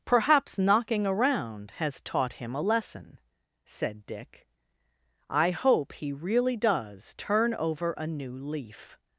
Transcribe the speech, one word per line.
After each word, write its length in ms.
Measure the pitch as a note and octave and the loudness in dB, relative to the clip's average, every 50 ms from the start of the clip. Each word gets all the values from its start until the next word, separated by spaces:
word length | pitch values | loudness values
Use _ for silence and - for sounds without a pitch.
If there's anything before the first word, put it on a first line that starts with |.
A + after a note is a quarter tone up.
| _ | _
"Perhaps 540 | - B3 A#3 A3 - D4+ C#4+ - - - | 4 4 4 6 6 6 6 4 0 -2
knocking 480 | - F#3+ G3 G3+ A#3 A#3 - A#3+ G#3 G#3 | 0 4 4 4 4 4 0 -2 0 0
around 640 | G3 F#3+ G3 A#3+ C#4 C#4 F#3+ C3 A2+ A2 G#2 G#2 G#2 - | 0 0 2 2 2 2 0 -2 -4 -6 -10 -12 -14 -6
has 240 | - D#3+ D3 - - | -2 -2 -2 -2 -4
taught 400 | _ - - D#3 B2+ B2 - - | _ -2 0 0 0 0 -4 -8
him 160 | B2 A2+ B2+ | -8 -6 -4
a 60 | C#3 | -2
lesson," 600 | F3 G3+ A3 A3+ A3+ - - - F2 E2+ - - _ _ _ _ _ _ _ _ _ | 0 0 0 0 -2 -6 -12 -12 -14 -16 -20 -20 _ _ _ _ _ _ _ _ _
said 400 | - - - D#3 A2+ G#2 G#2+ G#2 | -10 -4 -4 -4 -4 -4 -8 -10
Dick. 420 | - A2 G#2 A#2+ _ - - _ _ _ _ _ _ _ _ _ _ _ _ _ _ _ _ _ | -10 -10 -10 -10 _ -20 -20 _ _ _ _ _ _ _ _ _ _ _ _ _ _ _ _ _
"I 220 | _ - D3 D#3+ F3+ | _ 2 2 2 2
hope 420 | F3 - - C4+ A#3+ F3 C#3 _ | 0 2 4 4 4 4 2 _
he 220 | - - D#3 C#3+ C#3+ | -8 -8 -6 -6 -6
really 420 | C#3 D#3 F#3 A3 A#3+ B3 B3+ B3+ | -4 -4 0 0 2 2 0 0
does 600 | G#3+ A#3+ A3 F3+ C3+ A2 G#2 G#2 F#2+ - - - | 2 2 2 2 2 -2 -6 -12 -14 -16 -14 -12
turn 400 | - - - G3+ G#3+ A3+ A#3 A3+ | -12 -2 0 2 2 2 2 0
over 380 | - D#3 E3 D#3+ D3+ E3+ E3+ - | 0 -2 -2 -2 0 -2 -4 -2
a 120 | - D#3+ | -2 -4
new 300 | D#3+ D#3+ C#3+ C#3 B2+ B2 | -4 -4 -4 -6 -6 -8
leaf." 640 | C3 C3+ C#3+ D3+ D3+ B2 G#2 G#2+ - - - - _ _ _ _ | -8 -6 -4 -4 -4 -6 -8 -14 -18 -20 -20 -20 _ _ _ _